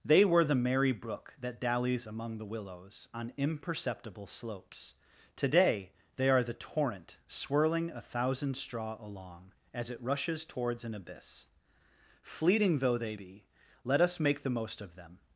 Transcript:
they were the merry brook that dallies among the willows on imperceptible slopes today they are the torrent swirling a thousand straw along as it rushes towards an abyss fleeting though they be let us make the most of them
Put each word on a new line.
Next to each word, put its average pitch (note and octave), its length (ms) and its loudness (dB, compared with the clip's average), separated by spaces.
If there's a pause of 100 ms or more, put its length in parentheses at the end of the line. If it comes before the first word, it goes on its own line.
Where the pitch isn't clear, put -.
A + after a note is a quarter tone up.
they D#3+ 220 8
were E3+ 180 6
the C#3+ 120 4
merry C3 360 4
brook A2 480 -6
that B2 220 -6
dallies B2 460 0
among A2+ 300 -6
the G#2+ 80 -8
willows G2 680 -10
on A#2 240 -6
imperceptible C#3 880 -4
slopes - 720 -10 (400)
today C3 560 4 (240)
they C3 140 4
are C3 140 6
the A2+ 120 -2
torrent A2 640 -4 (100)
swirling D#3+ 640 0
a B2 100 -10
thousand C3 560 -2
straw A2 420 -6
along F#2 540 -12 (200)
as A#2+ 180 -4
it A#2+ 100 -8
rushes C#3+ 420 -2
towards A#2+ 400 -4
an A#2+ 120 -6
abyss - 520 -10 (760)
fleeting F#3 560 4
though B2 180 2
they A2 180 -4
be G2+ 340 -12 (400)
let C#3 160 2
us F3 180 4
make D3 240 2
the C3 80 0
most A2+ 300 -4
of F2 160 -10
them F2 220 -16 (160)